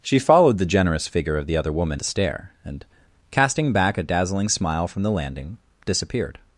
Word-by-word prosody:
She 135 Hz, -, +2 dB
followed 155 Hz, -, +6 dB
the 95 Hz, -, -1 dB
generous 85 Hz, -4 st, +1 dB
figure 75 Hz, -2 st, -2 dB
of 75 Hz, -, -4 dB
the 80 Hz, -, -1 dB
other 80 Hz, 0 st, -2 dB
woman 80 Hz, -3 st, -3 dB
the -, -, -10 dB
stair -, -, -3 dB
and, 70 Hz, -1 st, -13 dB, 0.5 s
casting 135 Hz, +1 st, +2 dB
back 100 Hz, -1 st, +1 dB
a -, -, 0 dB
dazzling 95 Hz, +3 st, -2 dB
smile 85 Hz, -5 st, -1 dB
from 100 Hz, -, -7 dB
the 105 Hz, +1 st, -1 dB
landing, 75 Hz, -, -7 dB, 0.3 s
disappeared. -, -, -3 dB
90 Hz, 190 wpm, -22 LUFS, 80-105 Hz, 0.5 s, followed